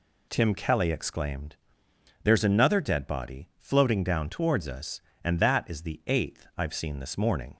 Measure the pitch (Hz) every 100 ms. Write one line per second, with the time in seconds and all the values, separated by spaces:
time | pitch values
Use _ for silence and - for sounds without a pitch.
0 | _ _ _ - 113 98 - 120 87 78
1 | - - 73 71 73 - _ _ _ _
2 | _ _ - 110 107 101 143 202 147 73
3 | 69 69 62 65 76 _ - 139 131 104
4 | 90 82 76 - 170 127 76 65 - -
5 | _ _ 85 87 113 135 - 78 82 78
6 | - 131 76 - - - 80 - 80 69
7 | 65 - 110 80 62